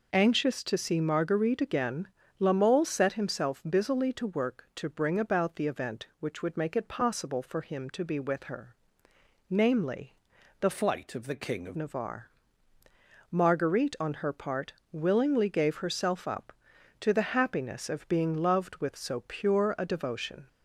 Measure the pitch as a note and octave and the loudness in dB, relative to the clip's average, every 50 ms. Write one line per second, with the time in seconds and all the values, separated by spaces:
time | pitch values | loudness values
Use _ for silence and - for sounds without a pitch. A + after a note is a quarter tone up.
0 | _ _ - F#3+ G3+ A#3 A#3 - - C4+ - - - - G#3 F3+ - - F3+ E3 | _ _ 4 6 6 6 4 4 0 0 -2 -2 -4 -2 -2 -2 0 0 0 2
1 | D#3+ D#3 D#3 D#3 E3 E3 G3+ G#3 A3 A3+ B3+ - C#4+ - - C#3+ B2+ A#2+ B2+ D3+ | 2 2 2 2 2 2 2 2 2 2 2 0 -2 -2 0 0 0 -2 -2 -6
2 | G3 - _ _ _ _ _ _ F#3+ F#3+ F#3 F#3+ G3+ A3 B3 C#4+ E4 - - - | -8 -10 _ _ _ _ _ _ 2 2 4 6 6 6 6 6 4 0 2 2
3 | F#3+ G3 - A3+ G#3 F#3 - - D#3 C3+ C3+ - _ D#3+ D#3+ F#3+ G#3 - C4+ B3+ | 2 2 4 0 -4 -2 -2 -2 -2 -2 -2 -4 _ 0 0 0 2 2 0 0
4 | C4 C4 B3+ - A#3+ G#3 F3 D3+ B2+ B2+ - - _ _ _ - - D3+ - - | 0 -2 -2 -4 -6 -4 -2 -2 -2 -2 -4 -10 _ _ _ -8 -8 -8 -2 0
5 | D#3 D3+ E3+ G#3 A3 - G3 F3+ E3+ E3 _ - D3+ D3 C3+ - C3 A#2+ A2 A2+ | 0 2 2 0 0 2 2 2 2 0 _ -2 -4 -2 -2 -2 -6 -6 -6 -8
6 | - _ _ _ - D3+ - - - E3+ E3 E3+ D#3+ D#3+ - D#3 D3 _ - - | -14 _ _ _ -8 -8 -6 -4 -6 -4 -2 -2 -4 0 -2 -4 -4 _ -4 -2
7 | B3+ A#3+ G#3+ - - C#3 C3+ B2+ B2+ _ - E3 - - D#3 C#3 C3 C3+ - - | -2 0 0 -4 -6 -4 -4 -4 -4 _ -8 -8 -6 -6 -8 -8 -8 -8 -8 -8
8 | F3+ E3 D#3 C#3+ C3+ C#3 C#3 C3+ - - C3 - A2+ A#2+ - _ _ _ _ _ | -6 -4 -4 -4 -2 -4 -4 -6 -6 -10 -10 -10 -12 -18 -20 _ _ _ _ _
9 | _ _ _ _ _ _ _ _ _ _ F#3 G3 A3 A#3 C4 A#3 E3+ C3 A#2+ - | _ _ _ _ _ _ _ _ _ _ 2 4 4 4 4 2 0 -2 -4 -8
10 | - - _ _ _ _ _ _ - - _ _ - F#3+ - - G#3+ G3 - E2 | -10 -18 _ _ _ _ _ _ -20 -20 _ _ 0 0 0 2 0 0 0 -2
11 | - - - B2+ A2+ C3 C#3+ C3+ - - B2 F#2 F2 F#2 F#2+ D#3 D#3 C#3+ - C3 | -6 -10 -10 -10 -6 -6 -8 -8 -4 -4 -4 -4 -4 -8 -6 -6 -6 -6 -6 -6
12 | A#2 A2+ - A2+ A#2 _ _ _ _ _ _ _ _ _ _ _ _ - _ _ | -6 -6 -8 -10 -14 _ _ _ _ _ _ _ _ _ _ _ _ -20 _ _
13 | _ _ - - - _ - F3 F3 E3+ E3+ D#3 E3+ D#3+ F3 A3+ C#4+ C#4+ - - | _ _ -20 -20 -14 _ 0 4 4 4 4 4 2 2 2 2 0 0 -2 -2
14 | D#3+ D#3 D3 - - D3 C#3 - - C#3+ C3 C3 C#3 - - _ _ _ - D#3 | -4 -4 -2 -2 -4 -4 -4 -4 -6 -4 -4 -4 -4 -8 -14 _ _ _ -8 -2
15 | D3+ F3+ G3 A3+ C4 D4 C#4+ B3 G#3 G3+ - E3+ D3+ D3+ D#3 - - F3 - - | 2 4 4 4 4 4 2 2 2 2 2 2 2 2 2 0 -6 -6 -4 -2
16 | - F3+ F#3 F3+ - D3 A2 - _ - _ _ _ _ _ - - _ _ _ | -2 -2 -2 -2 -4 -6 -6 -6 _ -14 _ _ _ _ _ -20 -20 _ _ _
17 | - G#3+ G3+ A3 G#3+ - - B3+ B3+ B3+ - D#3+ C3 A#2+ - - - - D3+ D3+ | 0 2 2 2 0 0 0 0 0 0 0 -4 -4 -4 -8 -8 -6 -6 -6 -8
18 | - _ F3 E3 E3 E3 D#3+ D#3 E3 F3+ F#3 F#3+ F3+ - - - D#3 C#3 - - | -2 _ 2 2 2 2 0 2 2 2 2 2 0 -4 -8 -6 -6 -6 -6 -8
19 | - - C3+ B2 - - - - - G3+ G3 G3+ G3+ G#3 - - F#3 F3 F#3 D#3+ | -8 -6 -6 -6 -6 -10 -10 -2 2 2 4 4 2 0 0 -4 -4 -4 -4 -4
20 | - B2+ A#2 - - - - - C#3+ _ _ _ | -2 -4 -4 -6 -6 -10 -10 -14 -20 _ _ _